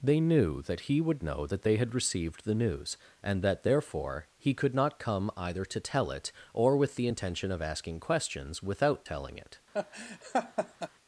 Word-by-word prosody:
They 145 +3 +6
knew 145 - +4
that 85 +4 -4
he 140 +6 +2
would 165 -3 +1
know 75 -1 -3
that 95 +5 -3
they 110 +1 +5
had 125 0 0
received 90 -10 0
the 105 0 +2
news, 110 -10 -1 0.2
and 100 -1 -1
that 100 -3 +2
therefore 70 +3 +1
he 140 -2 +1
could 140 +1 +2
not 135 +3 +2
come 100 -2 -1
either 90 +1 -4
to - - -4
tell - - 0
it, - - -5 0.2
or 130 +5 +6
with 140 -1 +3
the 120 -1 +1
intention 95 -5 -2
of 90 -3 -4
asking 80 +2 -5
questions 70 +4 -1
without 130 +9 +1
telling 70 -3 -8
it. - - -17
100 Hz, 180 wpm, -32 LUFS, 85-130 Hz, 0.2 s, They